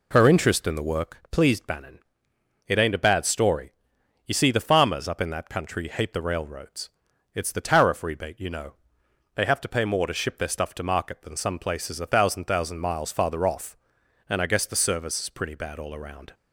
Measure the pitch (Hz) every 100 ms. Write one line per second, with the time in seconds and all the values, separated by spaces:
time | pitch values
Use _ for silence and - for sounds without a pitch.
0 | _ 123 117 175 - 95 90 78 76 80
1 | 82 - _ - 156 107 - 76 65 -
2 | _ _ _ _ _ _ - 101 113 95
3 | 107 92 - - 107 76 65 _ _ _
4 | _ _ - 107 143 113 - 156 131 76
5 | 78 85 87 80 - - - - 80 -
6 | 110 - 85 85 76 69 73 - - _
7 | _ _ _ - - - - - 107 -
8 | 85 76 78 - 92 82 71 _ _ _
9 | _ _ _ - 107 139 - 123 107 101
10 | 85 82 - - 87 - 90 - 90 92
11 | - 87 85 80 104 87 95 85 - 82
12 | 85 113 101 - 87 92 82 85 87 82
13 | 76 - 87 82 92 - - _ _ _
14 | _ _ _ 101 87 101 - 110 - 85
15 | 80 - - - 85 76 78 73 76 76
16 | 73 71 - - _